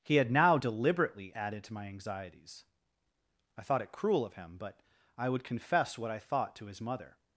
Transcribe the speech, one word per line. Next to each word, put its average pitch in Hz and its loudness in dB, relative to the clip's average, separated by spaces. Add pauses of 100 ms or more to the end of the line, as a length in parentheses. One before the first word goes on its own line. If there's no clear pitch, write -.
He 151 2
had 127 6
now 156 8
deliberately 120 0
added 104 -6
to 110 -12
my 104 -8
anxieties. 95 -10 (920)
I - -14
thought 127 0
it - -10
cruel 190 0
of 98 -14
him 87 -14
but 98 -12 (380)
I 127 -2
would 127 -2
confess 139 0
what 113 -6
I 110 -6
thought 127 -4
to 110 -14
his 101 -14
mother. 113 -10 (180)